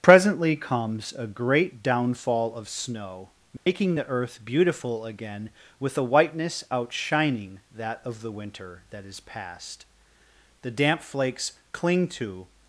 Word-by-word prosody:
Presently 180 -3 +9
comes 110 -6 -3
a 120 -4 -7
great 125 - +1
downfall 120 -2 +1
of 115 -3 -11
snow, 95 -5 -8 0.2
making 180 +6 +1
the 145 - -2
earth 125 -2 -3
beautiful 125 -3 +1
again 110 -1 -10 0.3
with 135 +1 -4
a 140 - +2
whiteness 160 +5 +3
outshining 120 -4 0 0.2
that 115 0 -6
of 115 -3 -8
the 115 -1 -8
winter 100 -3 -13
that 105 -2 -14
is 95 -1 -13
past. - - -12 0.8
The 125 - -6
damp 145 +7 +3
flakes 130 -2 -2 0.2
cling 175 0 +2
to 95 -9 -9
120 Hz, 130 wpm, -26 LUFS, 110-150 Hz, 0.8 s, Presently